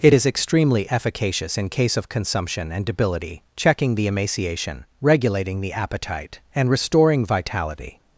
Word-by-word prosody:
It 150 Hz, -2 st, +9 dB
is 135 Hz, -2 st, +7 dB
extremely 135 Hz, -4 st, +2 dB
efficacious 110 Hz, -7 st, -2 dB
in 100 Hz, -2 st, -3 dB
case 120 Hz, +4 st, +1 dB
of -, -, -2 dB
consumption 90 Hz, -7 st, -3 dB
and 100 Hz, +4 st, -5 dB
debility, 85 Hz, -7 st, -3 dB
checking 145 Hz, -8 st, +3 dB
the 105 Hz, -1 st, 0 dB
emaciation, 100 Hz, -3 st, -3 dB, 0.2 s
regulating 100 Hz, -11 st, +2 dB
the 95 Hz, -2 st, -5 dB
appetite, -, -, -6 dB, 0.2 s
and 130 Hz, -2 st, +2 dB
restoring 150 Hz, -, +4 dB
vitality. 80 Hz, -7 st, -4 dB
105 Hz, 140 wpm, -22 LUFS, 90-130 Hz, 0.2 s, It